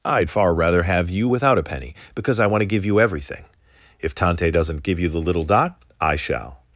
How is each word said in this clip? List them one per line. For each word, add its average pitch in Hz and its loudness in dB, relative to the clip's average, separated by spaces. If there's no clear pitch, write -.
"I'd 104 0
far 90 2
rather 85 2
have 87 0
you 107 0
without 123 2
a 87 -2
penny 69 -10
because - -2
I 107 2
want 107 2
to 104 0
give 101 -2
you 104 2
everything. 82 -2
If - -6
Tante 85 0
doesn't 80 -2
give 90 -2
you 87 0
the 80 -2
little 82 -2
dot, 131 0
I 78 0
shall." 64 -6